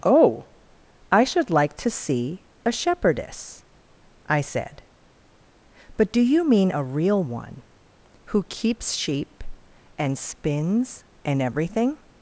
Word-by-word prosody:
"Oh, - - +6 0.6
I - - +8
should 335 +6 0
like 145 -3 +3
to 240 - -1
see 145 - -3 0.2
a 235 - +3
shepherdess," 350 +9 -2 0.6
I - - +3
said. - - -7 1.1
"But 215 -3 +2
do 240 - +4
you 305 +8 +4
mean 200 -8 +5
a 145 -4 -2
real 175 +9 +1
one 120 -5 -10 0.6
who 205 -3 0
keeps 230 +6 -3
sheep 145 -1 -4 0.5
and 135 -3 -2
spins 170 - -2 0.2
and 140 -2 0
everything?" 170 - -1
185 Hz, 120 wpm, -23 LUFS, 145-240 Hz, 1.1 s, I